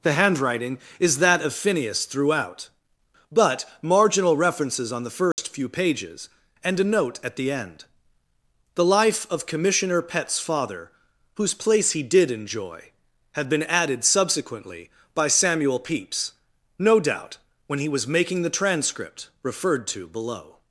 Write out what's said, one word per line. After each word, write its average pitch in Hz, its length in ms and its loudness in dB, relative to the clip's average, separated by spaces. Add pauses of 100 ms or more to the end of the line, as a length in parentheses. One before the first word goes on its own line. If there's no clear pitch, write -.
The 156 100 2
handwriting 131 640 0 (200)
is 156 200 2
that 175 220 4
of 156 120 -2
Phineas 143 520 -2
throughout, 139 640 -2 (640)
but 151 340 4 (160)
marginal 185 540 4
references 143 560 0
on 120 120 -6
the 120 60 -8
first - 440 -2
few 131 160 -4
pages 113 600 -4 (340)
and 185 160 0
a 196 40 2
note 196 400 0
at 123 120 -8
the 131 160 -2
end 98 340 -8 (920)
'The 175 100 4
life 202 440 2
of 165 160 -4
Commissioner 180 560 0
Pett's - 380 -4
father 107 520 -4 (440)
whose 202 180 -2
place 220 380 2
he 156 120 -2
did 160 260 6
enjoy' 104 640 -10 (420)
had 143 160 -4
been 151 140 2
added 156 400 0
subsequently 110 880 -2 (260)
by 156 120 2
Samuel 147 520 2
Pepys, - 540 -6 (440)
no 220 220 4
doubt 143 380 -4 (300)
when 143 120 -4
he 147 100 -2
was 131 180 -2
making 175 340 0
the 170 80 -2
transcript 165 800 -4 (140)
referred 131 440 -2
to 92 200 -8
below. 104 500 -10 (120)